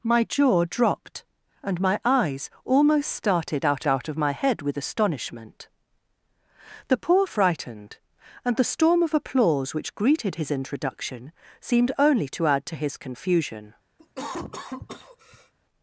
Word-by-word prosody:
My 235 0 +4
jaw 230 -10 +3
dropped, 235 +8 -1 0.4
and 190 -3 -3
my 190 +2 +1
eyes 215 - +1 0.2
almost 295 +2 +4
started 170 -8 -1
out 145 -1 +1
out 135 +1 0
of 155 - -5
my 150 -2 +1
head 245 - -1
with 145 0 -3
astonishment. 140 - -4 1.2
The 260 - +4
poor 375 +7 +3
frightened, 155 - -2 0.5
and 245 -2 0
the 255 - +2
storm 340 +2 +4
of 325 -2 0
applause 170 - +1
which 155 - -5
greeted 230 - +1
his 155 -3 -5
introduction 135 -1 -5 0.3
seemed 245 +1 +2
only 280 - +3
to 165 +4 -2
add 140 -1 +2
to 165 - -7
his 150 -2 -5
confusion. 125 - -3
175 Hz, 130 wpm, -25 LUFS, -, 1.2 s, My